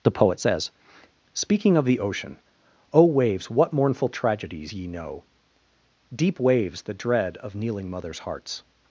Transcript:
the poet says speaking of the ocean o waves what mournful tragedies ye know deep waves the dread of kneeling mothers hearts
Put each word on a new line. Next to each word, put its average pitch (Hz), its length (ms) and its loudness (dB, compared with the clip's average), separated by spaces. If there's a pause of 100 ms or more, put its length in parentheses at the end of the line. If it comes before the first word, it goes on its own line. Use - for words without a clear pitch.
the 110 80 4
poet 95 280 4
says 95 320 -2 (640)
speaking 202 440 2
of 143 80 2
the 127 140 2
ocean - 380 -6 (540)
o 160 140 8
waves 127 440 2
what 117 240 2
mournful 139 360 0
tragedies 90 640 -4
ye 92 140 -8
know 80 360 -10 (880)
deep 151 280 -2
waves 120 400 2
the 107 120 -8
dread 98 440 -2
of 101 180 -12
kneeling 104 340 -6
mothers 87 300 -10
hearts - 440 -12 (260)